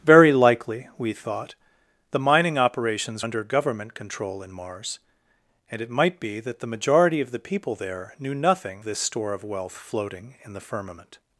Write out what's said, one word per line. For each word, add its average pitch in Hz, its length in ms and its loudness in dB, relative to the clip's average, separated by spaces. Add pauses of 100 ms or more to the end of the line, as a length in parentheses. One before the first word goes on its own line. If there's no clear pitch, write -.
Very 160 300 10
likely, 120 540 2 (100)
we 113 160 -4
thought, 107 420 -10 (560)
the 139 80 0
mining 151 380 4
operations 117 680 -2
under 113 220 -4
government 113 520 -4
control 98 480 -10
in 95 80 -16
Mars 90 480 -14 (720)
and 110 100 -10
it 117 80 -8
might 156 300 0
be 107 220 -8
that 120 180 -10
the 127 80 -8
majority 151 540 2
of 120 100 -4
the 120 80 -6
people 190 360 -6
there 95 440 -10
knew 139 160 -8
nothing 139 500 -2
this 104 160 -6
store 107 320 -4
of 98 100 -6
wealth 98 300 -8
floating 104 720 -8
in 101 100 -16
the 98 60 -12
firmament. 92 580 -12 (220)